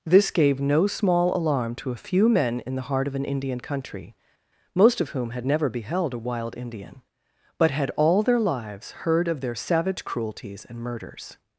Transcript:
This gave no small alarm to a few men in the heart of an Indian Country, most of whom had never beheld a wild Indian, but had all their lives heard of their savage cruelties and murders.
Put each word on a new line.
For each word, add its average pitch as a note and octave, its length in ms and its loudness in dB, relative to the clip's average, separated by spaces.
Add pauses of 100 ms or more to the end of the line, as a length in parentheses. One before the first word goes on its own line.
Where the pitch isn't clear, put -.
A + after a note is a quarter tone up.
This F#3+ 260 6
gave C#3+ 280 4
no D3 280 2
small F3+ 500 2
alarm C3+ 380 0
to - 160 -6
a A#2+ 120 -8
few G3 240 2
men B2+ 340 2
in C3 120 -6
the C3 160 -6
heart C3+ 180 0
of C3+ 60 -4
an C3+ 120 -2
Indian C3+ 340 -2
Country, - 560 -8 (580)
most G#3 260 6
of D3+ 120 0
whom B2 180 -2
had A#2+ 180 -6
never C#3+ 240 2
beheld A#2+ 440 -4
a A#2 120 -8
wild A#2 320 -4
Indian, A2+ 460 -10 (560)
but D#3 120 4
had C#3 260 -2
all E3+ 260 4
their A#3+ 160 4
lives A#2 640 -4
heard E3+ 240 2
of D#3 140 -2
their A#2+ 160 -4
savage F3 480 -2
cruelties G#2+ 600 -6
and A#2 140 -12
murders. A#2 580 -8 (220)